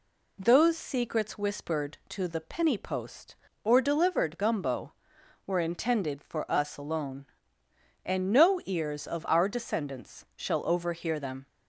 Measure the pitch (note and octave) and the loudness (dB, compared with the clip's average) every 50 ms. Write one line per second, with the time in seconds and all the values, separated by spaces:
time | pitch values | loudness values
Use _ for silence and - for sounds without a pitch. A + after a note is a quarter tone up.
0 | _ _ _ _ _ _ _ - F#3 A#3 A#3+ C#4+ D#4+ E4+ D#4+ - - - - B3 | _ _ _ _ _ _ _ -2 4 6 6 8 6 4 2 -2 -8 -4 -2 -2
1 | A#3+ A#3 - A3+ G#3+ - - - G3+ G3+ G3+ - - - E3 D3+ D3 D3 - _ | -2 0 0 -2 -2 -2 -6 -4 -4 -4 -4 -6 -4 -2 -2 -2 -2 -4 -8 _
2 | _ _ - - F#3 F3 E3 D#3+ D#3+ _ - - E4+ D#4+ B3 F#3+ - - D#3+ B2 | _ _ -6 -4 -4 -2 -2 -6 -8 _ -4 0 2 2 2 0 -2 -4 -4 -4
3 | A2+ A#2+ - - - - - _ _ _ _ _ _ G#3+ A#3+ B3+ A#3 C#4 D4 D4+ | -4 -6 -14 -18 -20 -20 -20 _ _ _ _ _ _ 4 4 4 4 2 2 2
4 | E4+ F#4 F4+ C#4 F3+ D3+ E3 - G3 A3 A#3 G#3 E3 C3+ B2 G#2 A2 C#3+ _ _ | 2 2 2 0 -2 -2 -2 -2 0 0 0 0 0 0 -2 -2 -4 -10 _ _
5 | _ _ _ - - - - _ _ - F#3+ F3+ E3 E3 F3 - - A#3 A#3+ A3 | _ _ _ -20 -20 -20 -20 _ _ -2 -2 0 0 0 -2 -2 -2 0 0 0
6 | F3+ D#3 C#3+ C#3+ - _ - D#3 - - - D3 D3 - - - C#3+ D3 D#3+ D#3+ | 0 -2 -4 -6 -10 _ -4 -4 -2 0 0 0 0 -2 -6 -10 -6 -4 -2 -2
7 | D3 C3+ C3 C#3 C#3 _ _ _ _ _ _ _ _ _ _ _ _ _ _ _ | -2 -4 -8 -10 -14 _ _ _ _ _ _ _ _ _ _ _ _ _ _ _
8 | _ - F#3+ F#3 F#3 F#3+ G#3+ C4 D#4+ F#4+ G4 F4 - - F#3+ E3 D#3 D3+ D3 D3 | _ -4 -2 0 0 2 6 6 6 6 4 0 -2 -2 -2 -2 -2 -2 -4 -6
9 | - - - E3 D#3 - D#3+ E3+ F#3 G3+ G3 A#3+ - - - E3+ D3 C#3 C#3 - | -6 -6 -6 -6 0 2 4 4 4 2 0 -6 -4 -2 -4 -2 -2 -4 -6 -10
10 | - - - - - _ _ - - - F3 D3 - - F3 F3 E3+ F3 E3 - | -10 -16 -20 -20 -20 _ _ -12 -4 -2 -2 0 2 2 0 2 0 -4 -4 -2
11 | - E3 D#3+ D3+ C#3 C3 C3 C3+ C3+ _ _ _ _ | -2 -2 -2 -2 -2 -6 -6 -8 -12 _ _ _ _